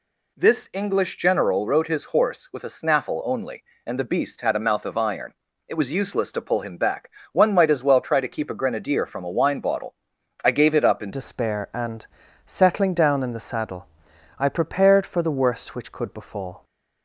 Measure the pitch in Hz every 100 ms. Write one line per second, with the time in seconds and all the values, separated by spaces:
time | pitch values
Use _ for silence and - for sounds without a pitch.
0 | _ _ _ _ 185 233 - 190 202 190
1 | 185 - 180 180 107 95 104 151 160 151
2 | - 156 92 - - 127 117 - 160 151
3 | - 80 120 127 82 62 _ _ - 127
4 | 123 185 117 - 117 107 110 107 101 101
5 | 110 87 62 _ _ _ - 165 127 170
6 | 202 120 101 - - 110 95 87 110 82
7 | - - - 160 214 196 156 139 135 131
8 | - 143 127 - 147 104 131 113 107 135
9 | 87 98 90 98 143 139 92 69 55 _
10 | _ _ _ - 127 123 151 147 120 101
11 | 104 131 - - 113 104 101 120 117 110
12 | - _ - _ - - 185 - 196 170
13 | 151 143 127 113 - 117 110 92 - _
14 | _ - - - 139 - 160 - 196 196
15 | 190 175 160 139 127 117 - 127 - -
16 | 113 - - 107 92 92 _ _ _ _